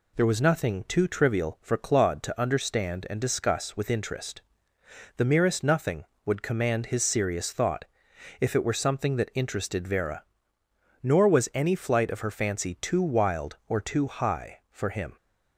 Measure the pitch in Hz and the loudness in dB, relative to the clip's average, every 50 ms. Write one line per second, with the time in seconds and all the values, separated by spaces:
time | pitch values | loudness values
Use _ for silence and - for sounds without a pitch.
0 | _ _ _ - 120 113 110 104 131 165 165 - - 120 101 92 - - - 175 | _ _ _ 2 2 2 4 4 4 2 2 2 0 -2 -2 -4 -6 -2 0 0
1 | 185 170 - - 151 135 110 92 80 80 - _ _ - 117 - - - 143 135 | 2 0 2 2 2 4 4 2 -2 -2 -6 _ _ -4 -4 -4 0 2 4 4
2 | 117 90 76 - - - - - 123 123 135 135 - - - 113 98 87 87 92 | 4 4 2 -2 -6 -8 -4 -2 0 0 0 -2 -2 -2 -2 -2 -2 -2 -6 -6
3 | - - 101 107 123 127 - - - - 87 - - - - - 104 - 120 110 | -8 -8 -6 -4 -4 -4 -4 -2 0 0 0 0 -4 -8 -6 -6 -2 -2 -2 -4
4 | 101 - - - - - - - _ _ _ _ _ _ _ _ _ - - - | -4 -8 -10 -10 -10 -14 -16 -16 _ _ _ _ _ _ _ _ _ -20 -20 -20
5 | - - _ - 123 127 147 160 175 185 180 - - 135 160 156 - - 85 76 | -20 -18 _ 0 2 4 4 4 4 4 2 0 2 2 2 2 0 -4 -6 -6
6 | - _ _ _ _ 104 104 101 - - 123 113 120 120 117 113 117 - 127 120 | -12 _ _ _ _ -2 -2 -2 -2 -4 -2 0 0 0 0 -2 -2 -2 -2 -2
7 | - - - 117 98 92 87 87 - - - - 123 98 76 - - _ _ _ | 0 0 0 0 0 0 -2 -4 -6 -6 -2 0 0 0 0 -4 -10 _ _ _
8 | _ _ _ - - - - - 127 - - 135 - 117 110 - - 139 139 - | _ _ _ -20 -20 -20 -4 -2 -2 2 2 2 2 2 -2 0 0 -2 0 0
9 | - 139 139 120 110 - _ 131 131 - - 101 - - - 92 87 95 101 95 | -2 0 0 0 -2 -2 _ -4 -4 -2 -4 -6 -4 -2 -4 -4 -2 0 -2 -2
10 | 87 76 76 - _ _ _ _ _ _ _ _ _ _ _ _ _ _ _ _ | 0 -2 -6 -10 _ _ _ _ _ _ _ _ _ _ _ _ _ _ _ _
11 | - 127 143 180 208 208 170 131 113 - - 131 143 170 185 - - - 123 117 | 0 4 4 6 6 6 6 6 4 2 -2 -2 0 0 -2 -2 -2 0 2 2
12 | 117 - - - - 110 - - 107 104 98 - - 92 90 _ - - - 180 | 2 0 -4 -4 -6 -6 -4 -2 -2 -2 -2 -4 -4 -6 -6 _ -4 -2 0 0
13 | 185 160 123 113 104 98 87 80 73 76 - _ _ _ 113 107 - - - 147 | 0 2 2 2 2 2 0 -2 -6 -8 -12 _ _ _ -4 -2 -2 -2 -2 -2
14 | 143 131 - - 127 110 87 67 60 53 - _ _ _ _ - 107 98 - 110 | -2 -2 -4 -4 -2 -2 -2 -4 -6 -14 -18 _ _ _ _ -6 -6 -4 -4 -4
15 | 85 69 - _ _ _ _ _ _ _ _ | -8 -8 -10 _ _ _ _ _ _ _ _